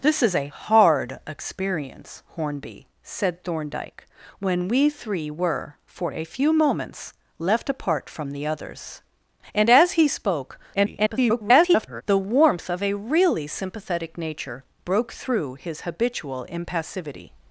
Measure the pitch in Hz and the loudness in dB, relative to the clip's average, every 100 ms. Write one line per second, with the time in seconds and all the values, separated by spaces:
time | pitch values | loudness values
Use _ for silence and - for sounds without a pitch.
0 | 285 302 226 165 143 - - 220 185 143 | 2 2 2 2 -4 -10 4 6 8 4
1 | 123 131 - 151 - - 190 175 139 73 | 0 -8 -12 -12 -12 -6 -4 -2 -4 -12
2 | - - _ - 151 147 131 101 - _ | -18 -20 _ -4 -4 -4 -8 -14 -20 _
3 | - - 196 170 - 165 151 143 - - | -16 -2 -2 -2 -4 -4 -4 -6 -8 -14
4 | _ _ - - 190 180 180 254 294 294 | _ _ -20 -6 -2 0 2 4 2 0
5 | 220 185 151 151 175 135 80 - _ - | -4 -4 -4 -2 0 0 -4 -14 _ -6
6 | 165 151 160 - 285 320 302 170 113 - | -4 -4 -8 0 2 4 4 2 -4 -10
7 | - _ _ _ 170 220 - 262 - 156 | -16 _ _ _ 0 0 0 -4 -2 -2
8 | - - 143 143 151 151 - - - - | -4 -8 -6 -4 -4 -4 -6 -12 -16 -18
9 | _ _ _ _ - 208 214 247 349 - | _ _ _ _ -6 0 6 8 8 6
10 | 294 - 208 156 131 - - - 202 - | 2 2 0 -2 -4 -14 -6 0 0 0
11 | 214 233 240 233 208 262 349 330 - - | 0 2 2 2 4 4 4 2 0 -8
12 | - 196 190 247 311 175 - 180 196 202 | 0 0 2 4 4 2 -4 -2 -2 -2
13 | 214 320 370 196 147 - 190 214 - 170 | 0 2 2 0 -4 -6 -8 -8 -4 -4
14 | 165 - 160 156 - 123 - _ - 196 | -4 -6 -6 -6 -8 -10 -12 _ -2 -2
15 | 240 - - 233 139 135 175 151 175 165 | -2 -8 -2 -2 -2 -6 -8 -6 -8 -2
16 | 240 - 143 131 - 170 175 180 156 190 | -2 -2 -8 -8 -6 -8 -4 -4 -4 -8
17 | 151 - 87 - _ | -8 -12 -16 -20 _